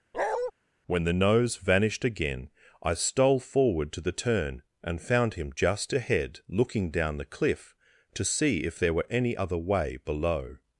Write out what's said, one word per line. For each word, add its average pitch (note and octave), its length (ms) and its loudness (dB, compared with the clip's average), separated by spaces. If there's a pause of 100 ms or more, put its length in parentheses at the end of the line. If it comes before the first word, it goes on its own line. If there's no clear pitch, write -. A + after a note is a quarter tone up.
(880)
When F2 160 0
the E2+ 100 2
nose G#2+ 440 2
vanished G2+ 480 2
again D2 440 -4 (340)
I E2+ 100 0
stole C3 460 2
forward F#2+ 540 0
to - 80 -8
the F2 100 0
turn D#2+ 500 -2 (220)
and E2+ 180 -4
found A#2+ 320 2
him C#2+ 220 -8
just - 380 0
ahead, F#2 560 -2
looking F#2+ 420 0
down D#2 280 0
the - 140 -10
cliff - 400 -2 (420)
to G2+ 100 -2
see C3 400 0
if - 160 -6
there E2 120 2
were D#2+ 160 0
any A#2+ 280 0
other F2+ 240 -4
way E2+ 460 0
below. D2+ 520 -2 (220)